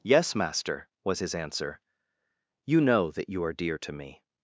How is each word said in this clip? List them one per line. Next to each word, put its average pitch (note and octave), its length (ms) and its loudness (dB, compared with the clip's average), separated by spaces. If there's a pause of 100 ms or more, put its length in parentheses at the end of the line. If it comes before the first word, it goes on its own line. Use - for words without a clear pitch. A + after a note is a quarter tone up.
"Yes, C#3+ 320 4
Master," D#2+ 540 -4 (140)
was F#2+ 160 0
his F2+ 160 -4
answer; D2+ 460 -8 (840)
"you D#3+ 140 4
know A#2 300 4
that - 180 -6
you F#2 160 -4
are E2 100 -2
dear E2 240 -4
to - 140 -10
me." C#2+ 320 -14 (200)